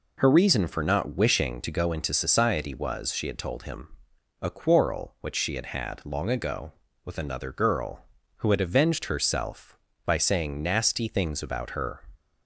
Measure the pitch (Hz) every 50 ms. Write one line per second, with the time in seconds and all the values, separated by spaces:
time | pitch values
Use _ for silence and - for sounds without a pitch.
0 | _ _ _ - - 135 135 170 196 202 - 110 90 80 - 80 76 80 98 98
1 | - - 71 90 107 120 - - 76 64 60 62 - - 76 87 85 85 82 80
2 | - - 71 - - - - - 117 117 117 - - 71 67 71 76 65 57 53
3 | - - - - - 71 60 - - - 60 60 - - 58 52 - - - -
4 | - _ _ _ _ _ _ _ - 85 - - - 160 170 160 95 64 50 50
5 | 50 - _ _ - - - - - - 73 64 62 - - 67 60 53 50 -
6 | - 71 73 71 80 104 127 120 - 73 - 50 - 82 - _ _ _ _ _
7 | _ - - - 78 69 65 64 65 65 65 - 107 113 90 65 58 50 50 -
8 | - _ _ _ _ _ _ _ - 107 104 90 95 85 92 131 156 165 160 -
9 | - - 78 71 - - - 65 55 53 55 - - - - _ _ _ _ _
10 | _ - 82 78 - - 101 87 80 73 71 73 76 85 95 110 113 - - -
11 | 117 110 - 101 90 78 76 - - 65 64 60 60 - - 76 65 58 - -
12 | - - - _ _ _ _ _ _